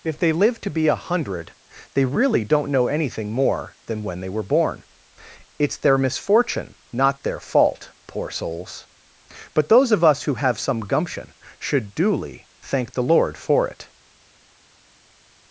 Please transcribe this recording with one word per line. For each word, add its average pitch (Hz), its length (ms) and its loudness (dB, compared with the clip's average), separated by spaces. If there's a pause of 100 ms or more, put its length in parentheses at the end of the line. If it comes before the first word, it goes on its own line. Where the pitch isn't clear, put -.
If 156 140 -4
they 165 160 2
live 208 280 2
to 175 100 -4
be 156 160 0
a 135 80 4
hundred 104 600 -4 (380)
they 135 120 2
really 160 380 0
don't 147 280 0
know 127 160 2
anything 117 440 -2
more 110 540 -2
than 107 160 -4
when 92 180 -6
they 92 100 -6
were 101 200 -4
born. 127 340 0 (760)
It's 147 180 0
their 135 220 4
misfortune 135 760 0 (160)
not 135 300 0
their 87 180 -2
fault, - 540 0 (140)
poor 95 240 -6
souls. 85 560 -8 (680)
But 151 160 0
those 240 220 6
of 175 120 2
us 151 200 4
who 147 100 0
have 120 240 0
some 120 220 -2
gumption 131 560 -4 (240)
should 113 340 -2
duly 120 560 -2 (140)
thank 127 300 -4
the 127 100 -2
Lord 123 340 2
for 131 300 2
it." - 240 -14 (1600)